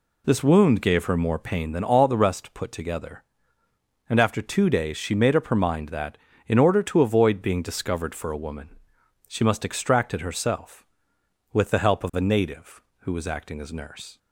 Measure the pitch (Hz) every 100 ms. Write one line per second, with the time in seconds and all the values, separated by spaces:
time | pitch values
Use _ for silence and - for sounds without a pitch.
0 | _ _ - 135 135 180 190 104 98 87
1 | - 87 82 80 - 85 80 82 104 123
2 | 135 117 101 90 - - 92 - 82 82
3 | 76 76 _ _ _ _ _ _ _ _
4 | _ 117 113 - - - 196 101 78 78
5 | - 104 120 151 - 113 87 82 76 78
6 | 76 _ _ _ - 113 147 208 - 175
7 | 120 113 113 101 98 90 80 - - 90
8 | 80 - 82 76 78 73 73 - _ _
9 | _ _ _ - 110 104 - - - 123
10 | - - 87 - 123 95 - - _ _
11 | _ _ _ _ _ 107 98 104 107 95
12 | 92 92 95 107 87 71 - - _ _
13 | - 85 82 76 - 76 73 80 71 -
14 | - _ _